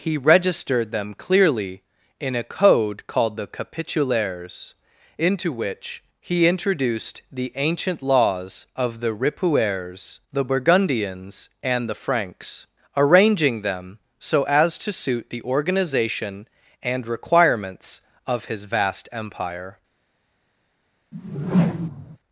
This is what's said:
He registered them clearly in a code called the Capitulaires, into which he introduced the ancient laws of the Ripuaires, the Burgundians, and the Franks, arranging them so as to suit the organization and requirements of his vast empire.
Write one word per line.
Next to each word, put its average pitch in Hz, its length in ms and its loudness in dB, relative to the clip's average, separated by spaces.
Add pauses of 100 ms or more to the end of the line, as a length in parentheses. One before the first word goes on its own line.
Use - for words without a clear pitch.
He 156 160 -2
registered 143 720 2
them 104 240 -6
clearly 120 720 0 (360)
in 131 160 -4
a 120 80 -2
code 117 600 2
called 113 320 -2
the 107 80 -6
Capitulaires, 110 1300 -4 (460)
into 180 320 0
which 110 520 -6 (160)
he 175 280 2
introduced 147 760 0 (100)
the 127 220 -6
ancient 165 480 -2
laws 107 640 0 (100)
of 120 240 -2
the 113 160 -2
Ripuaires, 107 1000 -2 (160)
the 139 100 0
Burgundians, 127 1040 0 (120)
and 123 260 -2
the 110 60 -4
Franks, - 720 -4 (320)
arranging 156 640 6
them 95 380 -6 (180)
so - 280 2
as 151 340 2
to 208 140 0
suit - 360 0
the 120 140 -10
organization 131 1040 -2 (340)
and 127 240 -4
requirements 117 960 2 (240)
of 123 200 -2
his 104 180 -6
vast 101 480 0
empire. 95 680 -8 (2500)